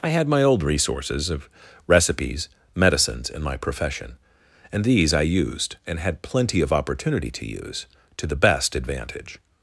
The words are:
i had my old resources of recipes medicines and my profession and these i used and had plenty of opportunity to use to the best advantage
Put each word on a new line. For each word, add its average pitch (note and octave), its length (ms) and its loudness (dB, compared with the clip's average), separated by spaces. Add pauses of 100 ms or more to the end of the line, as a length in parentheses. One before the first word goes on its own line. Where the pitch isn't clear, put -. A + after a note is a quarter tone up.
i E3 60 0
had D#3+ 180 2
my D3 140 4
old C3+ 220 6
resources C#2+ 640 0
of C#2+ 200 -4 (380)
recipes D2 640 2 (240)
medicines C#2 560 0
and - 140 -10
my C#2 140 -4
profession - 600 -8 (540)
and G#2 120 -2
these G2 300 4
i D2+ 80 2
used D#2+ 540 0 (100)
and E2 140 -6
had D#2+ 220 -4
plenty B2 400 0
of D2 120 2
opportunity C#2+ 580 -2
to - 140 -12
use - 400 -10 (320)
to - 80 -6
the D#2 100 -2
best D2 420 2
advantage B1 640 -6 (240)